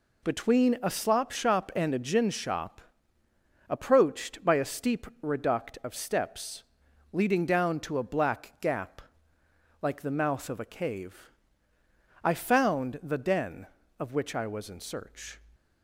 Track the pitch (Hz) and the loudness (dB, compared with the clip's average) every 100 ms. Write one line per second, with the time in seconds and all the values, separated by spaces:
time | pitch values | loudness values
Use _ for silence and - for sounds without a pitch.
0 | _ _ - 151 - 247 254 233 190 - | _ _ -4 -2 2 4 4 2 -2 -2
1 | 220 226 254 - 240 196 - - 160 131 | 2 2 2 -2 2 2 0 -2 0 0
2 | 123 214 220 - - 90 80 - - _ | 0 2 2 -2 -4 -4 -4 -12 -20 _
3 | _ _ _ _ _ _ _ - - 262 | _ _ _ _ _ _ _ -6 6 6
4 | 165 - - - 180 151 131 - 247 233 | 6 2 -12 -2 2 4 2 -2 -2 -2
5 | - - 151 143 143 117 - - 123 - | -6 -8 -4 0 2 0 -2 -10 -10 -8
6 | - 190 104 - - - _ _ _ _ | -2 -2 -2 -8 -14 -14 _ _ _ _
7 | _ 165 202 185 165 175 175 160 - 147 | _ 0 2 2 2 2 2 -2 -2 -4
8 | 113 151 147 117 - _ 165 123 92 - | -2 0 0 0 -8 _ -2 -2 -6 -14
9 | - _ _ _ _ _ _ _ 147 139 | -20 _ _ _ _ _ _ _ -4 -4
10 | 143 147 151 135 - 117 113 - 170 101 | -4 0 0 -2 -6 -8 -10 -6 -4 -4
11 | 92 - - _ _ _ _ _ _ _ | -8 -14 -20 _ _ _ _ _ _ _
12 | _ - 165 165 - 247 247 143 131 131 | _ -2 0 0 4 4 4 2 -2 -6
13 | 151 147 139 185 104 90 104 _ _ _ | -4 -2 2 0 0 -8 -16 _ _ _
14 | 135 139 135 123 110 104 104 87 - 135 | -4 -2 -2 -4 -4 -6 -8 -12 -10 -10
15 | - - - - - _ _ _ | -10 -16 -16 -16 -20 _ _ _